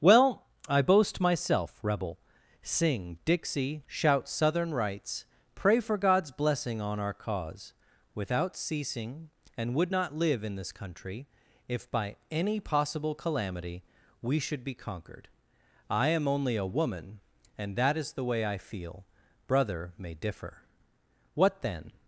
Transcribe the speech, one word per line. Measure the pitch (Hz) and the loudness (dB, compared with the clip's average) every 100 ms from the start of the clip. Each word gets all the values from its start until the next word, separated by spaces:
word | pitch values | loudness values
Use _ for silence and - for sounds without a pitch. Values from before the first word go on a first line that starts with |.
Well! | 160 233 262 - _ _ - | 10 8 8 2 _ _ 2
I | 143 | 4
boast | 135 202 208 - | 8 6 6 2
myself | 180 175 - 120 85 - | 2 2 2 0 0 -2
Rebel, | 104 101 90 85 _ _ _ _ | -2 0 -2 -6 _ _ _ _
sing | - - 165 120 87 87 | -6 0 2 0 -4 -4
"Dixie," | - 170 - 143 131 151 - | 0 0 0 -2 -2 -4 -10
shout | - 156 139 - | 0 4 4 0
Southern | - 156 160 170 | 0 2 2 -2
Rights, | 143 104 101 - - - _ _ | 0 -2 -4 -8 -12 -12 _ _
pray | - 196 240 | 0 4 4
for | 220 208 | 2 0
God's | 190 185 156 | 4 2 0
blessing | - 151 139 123 113 | 0 0 0 -2 -4
on | 104 104 | -2 -2
our | 101 | -2
cause, | - - 98 80 92 - _ _ _ _ | -4 -4 -4 -4 -10 -18 _ _ _ _
without | - 101 127 185 - | -8 -2 -2 -2 -6
ceasing, | - 151 139 120 110 147 160 _ - - | -6 -4 -4 -6 -8 -10 -14 _ -16 -6
and | 117 | -2
would | 131 175 | 0 2
not | 185 175 151 | 0 -2 0
live | 165 120 | 2 2
in | 104 98 | -2 -6
this | 92 | -8
country | - 98 87 95 107 139 _ _ _ - | -8 -10 -8 -10 -10 -12 _ _ _ -6
if | 123 - | -6 -2
by | 117 104 - _ | -2 -2 -8 _
any | 156 196 214 | -2 0 -2
possible | - 147 147 151 151 | 0 0 0 -2 -4
calamity | 151 165 147 98 90 87 87 _ _ _ _ | -2 -2 0 0 -4 -6 -8 _ _ _ _
we | 120 151 | -2 0
should | - 143 | 0 -6
be | 127 | -6
conquered; | 123 - 90 - - - _ _ _ _ _ _ | -8 -8 -8 -10 -18 -18 _ _ _ _ _ _
I | 104 139 | 0 2
am | 165 143 | 2 0
only | 143 135 110 | 0 0 0
a | 95 | 0
woman, | 117 151 90 90 104 _ _ _ - | 0 0 -2 -10 -16 _ _ _ -8
and | 101 98 | -6 0
that | 131 151 | 0 0
is | 143 | -6
the | - 123 | -6 -2
way | 117 | 0
I | 107 98 | -2 -4
feel. | - 101 85 98 - _ _ _ - | -8 -8 -8 -12 -20 _ _ _ 0
Brother | 135 113 85 87 87 | 2 2 -2 -6 -10
may | 90 78 | -10 -4
differ. | 107 - - - _ _ _ _ _ _ _ - | -4 -4 -12 -12 _ _ _ _ _ _ _ 2
What | 196 - | 2 2
then? | 113 82 - - | -4 -4 -10 -18